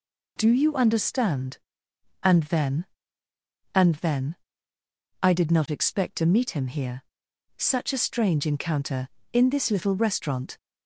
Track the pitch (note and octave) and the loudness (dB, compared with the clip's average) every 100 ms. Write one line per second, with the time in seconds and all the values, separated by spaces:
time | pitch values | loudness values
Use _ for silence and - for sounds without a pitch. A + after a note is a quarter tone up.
0 | _ _ _ - A3 B3 D#4 C#4+ A#3 A3 | _ _ _ 0 2 4 2 2 2 0
1 | - - G#3+ C3+ C3 - _ _ _ _ | -2 -2 -2 -2 -6 -10 _ _ _ _
2 | _ _ F#3+ F3 D3+ D#3+ C#3 C#3 - _ | _ _ 4 4 4 -2 0 -2 -6 _
3 | _ _ _ _ _ _ _ F#3+ F3+ D3+ | _ _ _ _ _ _ _ 2 4 2
4 | E3 C#3 C3+ E3+ _ _ _ _ _ _ | -2 -2 -4 -8 _ _ _ _ _ _
5 | _ _ F#3 F3 D#3+ E3 D3+ D3+ - - | _ _ 0 2 2 2 0 -2 -4 -2
6 | - - E3 G#3 B3 D3 C3 C#3+ B2+ B2 | -6 0 2 2 0 -4 -4 -4 -6 -8
7 | _ _ _ _ _ - - B3+ - C4 | _ _ _ _ _ -8 -4 -4 -4 -4
8 | - - G#3 D#3 D#3 D3 E3 D3 - C3 | -4 0 0 0 0 -2 -2 -2 -2 -6
9 | C3 - _ A#3+ B3+ C#4 - G3+ G3+ F#3+ | -6 -14 _ 2 2 0 -2 -2 0 0
10 | A3 - - B2+ B2 - _ _ | -2 -2 -4 -4 -6 -14 _ _